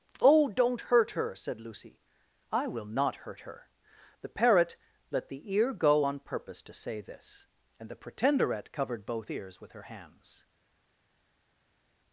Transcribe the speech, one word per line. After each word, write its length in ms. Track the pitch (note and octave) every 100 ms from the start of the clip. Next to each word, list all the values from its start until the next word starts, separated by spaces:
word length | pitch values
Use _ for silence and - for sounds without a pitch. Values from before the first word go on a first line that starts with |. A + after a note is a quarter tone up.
| _ -
'Oh, 300 | B3+ D#4 C#4
don't 320 | G3+ B3 B3
hurt 300 | - A#3+ G#3+
her,' 240 | E3+ B2
said 260 | F#2+ - A2+
Lucy. 400 | A2+ G#2+ A2+ _ _ _ _ _ _
'I 180 | A#3+ C#4+
will 160 | B2
not 320 | G#2 A#2 C#3 -
hurt 240 | - G2
her;' 280 | - - - _ _ - - _
the 80 | C3+
parrot 460 | - A#3+ G3 E3+ - _ _ _
let 160 | C#3 -
the 260 | C3+ G#3+
ear 200 | G3 B3
go 320 | G3+ D3+ D3+
on 180 | C#3 C#3+
purpose 400 | - B2 - F2+
to 120 | -
say 280 | - B2+ G#2+
this, 460 | G2 - - - - _ _ _
and 80 | A2+
the 60 | D#3+
Pretenderette 720 | A#2+ - C4 C#4+ C#3 G#2+ -
covered 340 | - B2+ A#2
both 240 | G#2 A#2 G#2
ears 300 | C#3 F#2+ -
with 140 | G2+
her 100 | G#2+
hands. 600 | G2 A2 E2 D#2 - - - _ _ _ _ _ _ _ _ _ _ _ _ _ _ _ _